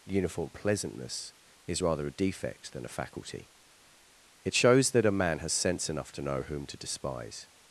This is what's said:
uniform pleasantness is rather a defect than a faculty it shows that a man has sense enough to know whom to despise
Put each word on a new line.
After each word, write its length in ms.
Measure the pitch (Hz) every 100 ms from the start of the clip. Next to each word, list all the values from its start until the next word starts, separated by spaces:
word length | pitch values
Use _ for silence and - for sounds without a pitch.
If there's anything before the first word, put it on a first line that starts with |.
uniform 440 | - 98 87 - 78
pleasantness 840 | - 101 104 76 55 62 - - - - - -
is 160 | 85
rather 260 | 87 76 73
a 40 |
defect 600 | 69 98 - 62 - -
than 140 | 65
a 40 | 60
faculty 640 | - 67 - - 50 - - - - - - - - - -
it 100 | 98
shows 380 | - 123 131 131
that 140 | 123 107
a 60 |
man 280 | 98 90 76
has 140 | 85
sense 360 | - 95 87 -
enough 240 | 76 67
to 80 | -
know 220 | 69 67
whom 240 | 67 73 69
to 100 | -
despise 720 | - - 73 62 55 - - - -